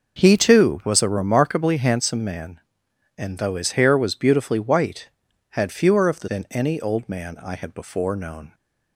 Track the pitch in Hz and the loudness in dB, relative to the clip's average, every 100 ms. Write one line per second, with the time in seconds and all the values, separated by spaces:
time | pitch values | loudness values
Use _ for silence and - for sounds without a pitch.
0 | _ - 185 202 - 233 139 78 104 104 | _ 4 6 6 6 6 6 0 0 0
1 | 104 101 95 117 143 165 165 160 127 117 | 2 0 2 2 2 0 -2 0 0 0
2 | - 117 107 82 82 87 _ _ _ _ | -2 -4 -6 -6 -10 -14 _ _ _ _
3 | _ - 98 92 101 92 87 - 131 139 | _ -10 -10 -4 -4 -4 -4 2 4 4
4 | 110 - 127 143 - 110 107 160 139 - | 0 0 2 2 0 -4 0 0 0 -8
5 | - _ _ _ _ - 101 - 175 208 | -20 _ _ _ _ -6 -6 0 0 2
6 | 185 156 98 101 95 123 135 160 107 110 | 0 -2 -6 -8 -6 -4 -4 -4 -4 -4
7 | 117 92 87 80 92 92 82 82 - 95 | -4 -10 -10 -12 -10 -10 -10 -12 -8 -4
8 | 92 98 85 80 78 _ _ _ _ | -4 -4 -8 -12 -16 _ _ _ _